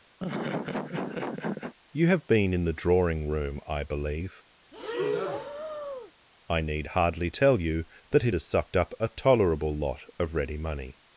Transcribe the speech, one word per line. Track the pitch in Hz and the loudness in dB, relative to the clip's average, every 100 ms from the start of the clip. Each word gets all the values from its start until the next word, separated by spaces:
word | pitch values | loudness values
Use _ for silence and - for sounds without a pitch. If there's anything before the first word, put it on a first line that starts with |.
| _ _ 185 139 - - - - - - - - - - - - - - _ | _ _ -6 -4 -4 -4 -4 -6 -6 -6 -6 -6 -6 -4 -4 -6 -8 -14 _
You | 143 165 | 2 4
have | 185 - | 4 4
been | 113 95 | 4 6
in | 90 85 | 2 0
the | |
drawing | 80 87 90 87 80 76 | 0 4 6 6 0 -2
room, | 76 71 69 - | -2 -2 -6 -4
I | 76 | -4
believe; | 71 73 73 76 92 - _ _ _ - 427 480 427 415 392 - 539 587 622 605 571 523 415 _ _ _ - | -2 -4 -2 -4 -6 -10 _ _ _ -14 -8 -2 0 0 -2 -6 -8 -10 -10 -8 -10 -12 -14 _ _ _ -4
I | - | -2
need | 78 76 71 | 0 -4 -2
hardly | 92 85 82 85 | 0 0 0 -4
tell | - 139 120 | 2 4 4
you | 82 80 80 - _ | 0 -2 -4 -14 _
that | 147 | 2
it | 120 | 2
has | 87 - | 0 0
sucked | 92 - 92 | -2 2 0
up | 87 - | 0 -2
a | 113 | -6
tolerable | - 135 123 92 78 76 73 | 0 4 6 4 2 -2 -2
lot | 73 64 - - | -4 -4 -12 -4
of | 85 80 | -2 -2
ready | 69 76 | -4 -4
money." | 80 73 65 - _ | -6 -6 -10 -16 _